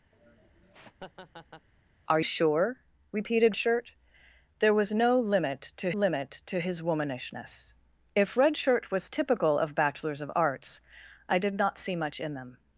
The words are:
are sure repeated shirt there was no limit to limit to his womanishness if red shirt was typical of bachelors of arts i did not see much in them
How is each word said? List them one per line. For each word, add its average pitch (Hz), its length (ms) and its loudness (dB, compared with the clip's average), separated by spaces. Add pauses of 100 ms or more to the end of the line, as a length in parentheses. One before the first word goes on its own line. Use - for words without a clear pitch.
(2000)
are 160 120 4
sure 165 560 2 (340)
repeated 220 440 2
shirt 233 400 -2 (640)
there 214 160 4
was 208 180 2
no 240 280 4
limit 175 400 0 (160)
to 180 160 -4
limit 165 400 0 (160)
to 180 160 -4
his 170 200 -4
womanishness 147 960 -4 (400)
if 202 220 2
red 294 180 4
shirt - 380 0
was 190 160 -2
typical 190 500 0
of 151 160 -2
bachelors 147 460 -2
of 143 160 -8
arts - 420 -2 (500)
i 185 100 2
did 196 200 -2
not 202 180 0
see 185 200 -2
much 156 240 -4
in 151 140 -6
them 123 240 -14 (180)